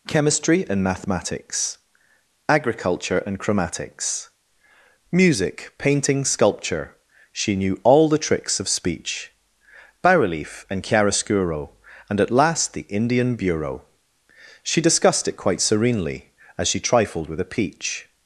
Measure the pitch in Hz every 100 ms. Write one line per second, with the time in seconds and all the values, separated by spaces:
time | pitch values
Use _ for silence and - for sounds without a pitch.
0 | - 160 147 - - 170 - 101 95 92
1 | - 90 - - - - - - _ _
2 | _ _ _ _ - 151 123 110 92 -
3 | - 92 104 98 - 104 85 - 71 -
4 | - - - _ _ _ _ _ _ _
5 | _ 175 185 117 87 - - _ 139 143
6 | 139 139 135 - 107 - - 82 71 _
7 | _ _ _ - - 98 95 95 117 143
8 | 160 151 - - - - 101 - 92 78
9 | - - - _ _ _ _ - - _
10 | 175 185 104 78 73 - - 95 - 110
11 | 104 - - 101 90 78 69 _ - -
12 | - 101 101 120 156 165 - 80 - 101
13 | 117 123 123 117 92 80 73 65 _ _
14 | _ _ _ _ - - - - 160 -
15 | 196 - - - 101 90 - 107 120 117
16 | 78 67 _ _ - - 87 95 - 120
17 | 104 85 78 78 90 - 87 - - -
18 | - _